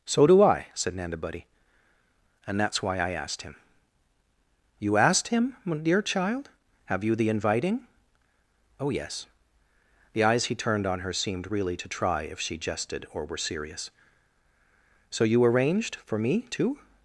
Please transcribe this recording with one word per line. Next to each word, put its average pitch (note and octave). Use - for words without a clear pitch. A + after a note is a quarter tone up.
"So C#3+
do F#3
I," F#2+
said F2+
Nanda F2
buddy E2+
"and G2+
that's -
why F#2+
I F2
asked D2+
him." D2+
"YOU G#2
asked C#3+
him, A#3+
my E3
dear D#3+
child? G#3
Have G2
you A2
the A2
inviting?" A#2
"Oh C#3+
yes." D2+
The G#2+
eyes A#2
he B2
turned G#2+
on F#2
her F#2
seemed F2+
really F#2+
to F2+
try F2
if D#2
she E2
jested D#2+
or E2
were D2+
serious. D#2
"So -
you A#2
arranged C3+
for -
me C#3
too?" A#3+